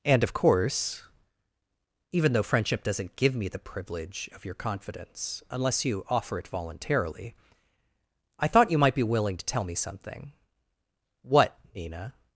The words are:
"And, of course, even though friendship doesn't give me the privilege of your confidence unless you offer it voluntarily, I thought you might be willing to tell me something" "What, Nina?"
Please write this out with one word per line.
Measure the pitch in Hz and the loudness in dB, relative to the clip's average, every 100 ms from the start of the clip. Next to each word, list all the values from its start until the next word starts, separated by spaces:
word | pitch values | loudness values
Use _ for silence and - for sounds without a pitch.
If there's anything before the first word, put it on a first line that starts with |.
"And, | 147 131 | 6 4
of | 113 | 4
course, | - 170 92 110 - - - - _ _ _ _ _ _ _ _ _ _ | 4 4 6 2 -2 -6 -8 -18 _ _ _ _ _ _ _ _ _ _
even | 175 151 | 0 2
though | 117 | 2
friendship | - 117 110 113 | 2 0 0 -2
doesn't | - 101 92 | -2 -4 -8
give | - 135 | 0 0
me | 127 95 | 0 -4
the | - | -6
privilege | - 101 92 85 80 - - | -10 -10 -6 -8 -8 -10 -12
of | - | -12
your | 98 | -12
confidence | - 113 101 - 87 87 - - - _ | -6 -4 -4 -8 -12 -14 -10 -8 -8 _
unless | 127 127 123 | -2 0 0
you | 135 98 - | 0 -2 0
offer | 123 - 92 | -2 -2 -8
it | - | -6
voluntarily, | 92 82 80 - 139 82 - 113 - _ _ _ _ _ _ _ _ _ - | -6 -6 -10 -2 0 0 -6 -14 -16 _ _ _ _ _ _ _ _ _ -4
I | 156 | 4
thought | 226 233 | 6 6
you | 156 | 6
might | 139 | 4
be | 131 | 4
willing | 113 113 104 90 | 2 2 0 -2
to | |
tell | - 127 | -4 -4
me | 92 | -2
something" | 85 90 95 - - 143 _ _ _ _ _ _ _ _ _ | -4 -6 -8 -12 -12 -14 _ _ _ _ _ _ _ _ _
"What, | 123 143 - - - | 4 6 6 0 -16
Nina?" | 98 80 82 107 - _ | -10 -8 -8 -10 -12 _